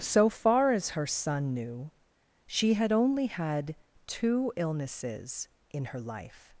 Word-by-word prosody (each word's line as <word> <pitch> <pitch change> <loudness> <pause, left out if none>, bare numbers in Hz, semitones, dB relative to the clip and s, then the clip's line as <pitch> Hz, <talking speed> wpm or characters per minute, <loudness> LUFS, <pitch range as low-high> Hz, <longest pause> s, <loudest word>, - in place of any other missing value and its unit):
So 215 0 +6
far 245 +5 +5
as 210 -7 +1
her 150 -2 -3
son 140 -1 -1
knew, 120 +4 -7 0.6
she 220 0 +3
had 220 0 +1
only 260 +5 +4
had 155 -6 -4 0.3
two 240 +2 0
illnesses 135 -7 -5 0.2
in 145 -2 -6
her 130 - -7
life. 115 -2 -12
155 Hz, 135 wpm, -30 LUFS, 135-225 Hz, 0.6 s, So